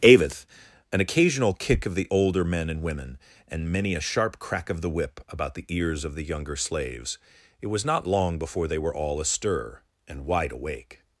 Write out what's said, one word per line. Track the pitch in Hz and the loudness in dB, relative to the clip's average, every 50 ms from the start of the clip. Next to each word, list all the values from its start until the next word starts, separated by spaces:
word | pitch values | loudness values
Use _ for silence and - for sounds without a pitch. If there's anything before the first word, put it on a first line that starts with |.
AVith | - 117 127 101 80 73 - - - _ - - - - - - _ _ | 12 12 10 10 8 2 -4 -10 -16 _ -20 -20 -20 -20 -20 -20 _ _
an | - 95 | 0 0
occasional | 98 - - 160 170 180 135 135 127 104 95 | 0 2 4 4 4 4 4 2 2 2 2
kick | - - - 127 110 - | 0 2 2 2 2 2
of | 107 87 | -2 -2
the | 95 95 - | -2 0 2
older | 98 95 98 95 87 92 87 | 4 4 4 4 4 2 2
men | 85 87 85 80 82 | 2 0 0 -2 -2
and | 78 78 | -4 -4
women, | 82 82 76 71 67 65 65 - - - - - _ | -4 -4 -4 -4 -8 -12 -14 -16 -18 -20 -20 -20 _
and | _ - 82 80 82 | _ -6 -6 -2 -2
many | 87 95 101 98 90 | -2 0 0 -2 -2
a | 80 | -2
sharp | - - - 117 110 110 - - | -4 -2 0 0 0 0 -2 -8
crack | - - - 92 - - | -6 -6 -6 -6 -4 -6
of | 87 82 | -6 -2
the | 82 87 | -2 -2
whip | - 82 76 71 _ - - - | 0 -2 -2 -4 _ -16 -16 -12
about | - 90 78 67 - | -8 -6 -6 -6 -6
the | 85 90 - | -12 -8 -4
ears | 87 87 85 82 80 71 80 | -2 -2 0 0 -2 -4 -6
of | 78 71 | -8 -8
the | 80 76 | -8 -6
younger | 80 80 73 73 73 73 | -6 -6 -6 -6 -8 -6
slaves, | - - - 82 78 67 64 62 58 58 - - - _ - - - - - _ _ | -6 -4 -4 -4 -4 -4 -6 -8 -10 -10 -10 -12 -12 _ -20 -20 -20 -20 -20 _ _
it | - | -6
was | 104 107 104 - | -4 -4 -2 0
not | 147 160 165 - | 0 -2 -2 0
long | 90 95 98 92 87 85 | 0 2 2 2 0 0
before | 78 78 - - 92 82 | -4 -6 -4 -2 -2 -2
they | 76 78 78 | 0 -2 -2
were | 76 82 - | -2 -2 -2
all | 73 76 73 73 76 | -2 -4 -2 -2 -2
astir, | 78 - - - - 104 90 69 57 - - - _ _ _ _ _ | -2 -2 -2 -2 -2 -2 -2 -2 -4 -8 -14 -18 _ _ _ _ _
and | - 71 69 67 | -14 -12 -10 -4
wide | 76 90 85 80 69 | 0 0 0 0 -2
awake. | - 62 67 78 71 - - _ - _ _ _ _ _ | -6 -8 -8 -8 -8 -8 -12 _ -20 _ _ _ _ _